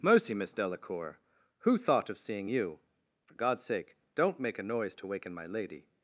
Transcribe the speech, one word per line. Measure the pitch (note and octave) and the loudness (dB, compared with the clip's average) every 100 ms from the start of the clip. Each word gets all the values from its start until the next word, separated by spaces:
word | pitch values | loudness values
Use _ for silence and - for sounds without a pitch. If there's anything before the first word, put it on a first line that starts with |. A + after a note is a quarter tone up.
"Mercy, | F3+ A3+ - | 8 6 6
Miss | G#2 F#2 | -4 -2
Delacour! | - G2 F2 - F2+ D#2+ - _ _ _ _ | -2 -2 -4 -6 -8 -8 -12 _ _ _ _
who | A#3 B3 | 2 2
thought | - B2+ - | 4 2 2
of | G2+ | -10
seeing | - G#2 G2 | -8 -6 -2
you? | B2+ F#2 D#2 _ _ _ _ _ | 0 0 -6 _ _ _ _ _
For | |
God's | - A#2+ A#2+ | -2 -2 -2
sake, | - G#2 D#2+ _ _ - | -2 -4 -4 _ _ 2
don't | F3+ F3 | 2 2
make | B2 - | -4 -4
a | |
noise | G2+ A#2 G2+ - | -4 -2 -2 -6
to | F#2+ | -6
waken | G2 - | -6 -6
my | F2 E2 | -12 -6
lady!" | A2 G#2 D2+ _ _ | -6 -6 -10 _ _